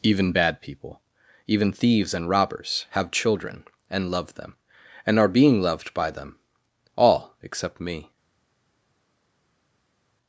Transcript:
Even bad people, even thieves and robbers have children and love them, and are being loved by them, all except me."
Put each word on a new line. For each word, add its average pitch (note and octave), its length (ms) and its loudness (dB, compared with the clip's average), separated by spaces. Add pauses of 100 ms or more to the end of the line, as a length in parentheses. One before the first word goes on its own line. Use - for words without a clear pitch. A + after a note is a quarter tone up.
Even F#2+ 300 2
bad E2 300 0
people, - 400 -16 (460)
even G2+ 260 2
thieves A2 420 0
and E2+ 160 -6
robbers - 640 -2
have F#2+ 200 -4
children - 540 -4 (240)
and F#2+ 220 -4
love F2+ 240 -6
them, - 220 -18 (500)
and A2 140 2
are G#2+ 80 4
being A#2+ 340 4
loved E2 320 -4
by D#2+ 160 -2
them, C#2+ 260 -16 (600)
all G#2+ 360 4 (100)
except - 380 -10
me." E2+ 300 -8 (2250)